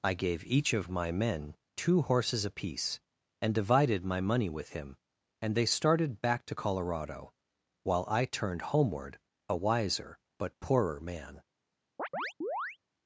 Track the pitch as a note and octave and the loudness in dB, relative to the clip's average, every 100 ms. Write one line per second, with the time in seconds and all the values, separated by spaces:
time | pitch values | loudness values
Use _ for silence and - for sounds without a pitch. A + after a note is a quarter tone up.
0 | G2 F#2 F#2 E2+ - C3+ D3 A2 F2+ F2+ | 0 0 0 0 2 2 4 0 0 -2
1 | E2+ F2 A#2 E2 D2 - _ - - F3+ | 0 0 0 -2 -6 -14 _ -4 2 2
2 | C3+ B2 - A#2 G#2 - F#2+ C2+ - - | 4 2 2 -2 -4 -4 -8 -6 -6 -8
3 | _ _ _ _ A2 A2 G2 B2+ D3 G2 | _ _ _ _ 0 2 4 4 4 2
4 | F#2 F#2 F#2+ A#2+ F#2+ D#2 - D#2+ C#2 C2+ | 0 0 2 2 0 -4 -8 -8 -10 -16
5 | _ _ _ _ A2 G#2+ A#2 - D#3 D#3+ | _ _ _ _ -2 0 2 2 2 4
6 | D#3+ A2 A#2+ A#2+ - - G#2+ F#2+ F2 E2 | 0 -2 0 -2 -2 -4 -2 0 0 -2
7 | D2+ - - _ _ _ _ _ F#2+ F2+ | -4 -8 -12 _ _ _ _ _ 2 2
8 | - A2 B2+ - G2+ F2 - D3+ B2+ D2+ | 2 0 0 -2 -2 -2 0 4 4 0
9 | C#2 - _ _ - F2+ G2+ A#2 G2+ - | -8 -14 _ _ -4 0 2 2 2 -2
10 | - - _ _ F#2 _ - C3 F2+ D2 | -6 -16 _ _ -6 _ 2 4 4 -2
11 | E2+ E2+ C#2 - _ _ _ _ _ - | -8 -10 -12 -16 _ _ _ _ _ -10
12 | - G5 - - G4 G5 C6+ - _ _ | -8 -6 -8 -6 -6 -4 -6 -10 _ _